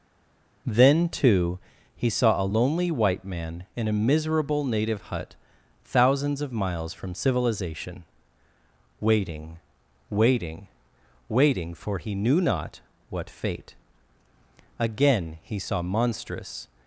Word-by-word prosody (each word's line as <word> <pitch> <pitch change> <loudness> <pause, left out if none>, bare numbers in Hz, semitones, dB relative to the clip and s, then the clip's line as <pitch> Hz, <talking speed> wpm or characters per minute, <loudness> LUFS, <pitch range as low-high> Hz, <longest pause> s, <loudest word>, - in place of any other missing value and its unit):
Then, 140 +9 +6
too, 90 - +2 0.3
he 120 - -1
saw 110 -2 +3
a 95 +1 -1
lonely 140 - +2
white 105 - +1
man 85 -1 -7
in 115 -3 -2
a - - 0
miserable 150 +6 +1
native 110 -4 -1
hut - - -7 0.5
thousands 140 +3 +2
of 145 -4 -4
miles 90 -6 -3
from 90 -1 -8
civilization, 90 - -2 1.0
waiting, 85 -8 0 0.5
waiting, 100 -5 +1 0.6
waiting 115 - +2
for 100 +5 -4
he 105 +2 -6
knew 120 - +3
not 180 - -1 0.3
what - - -6
fate. - - -6 1.0
Again 110 - +2
he 105 - -6
saw 90 - -2
monstrous 110 +6 -3
110 Hz, 110 wpm, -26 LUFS, 90-130 Hz, 1.0 s, Then